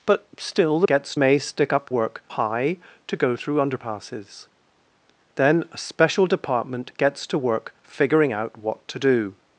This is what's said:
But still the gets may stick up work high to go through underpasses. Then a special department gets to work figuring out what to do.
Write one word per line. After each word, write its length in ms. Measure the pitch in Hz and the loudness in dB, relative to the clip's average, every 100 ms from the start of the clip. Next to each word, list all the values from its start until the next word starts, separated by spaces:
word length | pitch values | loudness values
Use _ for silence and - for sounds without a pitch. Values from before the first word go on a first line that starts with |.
But 200 | - 196 _ - | 2 0 _ -16
still 420 | - - 160 156 | -4 0 2 2
the 80 | |
gets 300 | 196 139 - 147 | 2 2 0 2
may 200 | 135 143 | 4 4
stick 340 | - - 143 | 0 -2 0
up 180 | 139 - | 0 0
work 360 | 123 110 - _ | -2 -2 -6 _
high 480 | - 110 113 139 180 - _ - | -4 -2 -2 -2 -4 -12 _ -10
to 80 | - | -2
go 200 | 131 120 | -2 -2
through 260 | - 147 | -2 -2
underpasses. 840 | 139 131 117 104 - 117 98 - - _ _ _ _ _ _ _ _ - | -2 -4 -8 -12 -12 -14 -14 -20 -20 _ _ _ _ _ _ _ _ 2
Then 280 | 139 165 - | 4 4 0
a 60 | - | -12
special 480 | - - 160 - 185 | -14 2 2 4 0
department 680 | 190 - 123 120 123 123 - | 0 -2 -4 -2 -8 -10 -2
gets 300 | 143 139 - | -2 -2 -6
to 100 | 160 | -2
work 360 | 127 110 - _ | 0 -2 -6 _
figuring 480 | _ - 139 156 147 | _ -2 2 4 2
out 200 | 107 113 113 | 0 -6 -6
what 280 | 107 - - | -6 -6 -12
to 100 | 127 | -2
do. 360 | 135 123 101 101 _ | 2 2 0 -8 _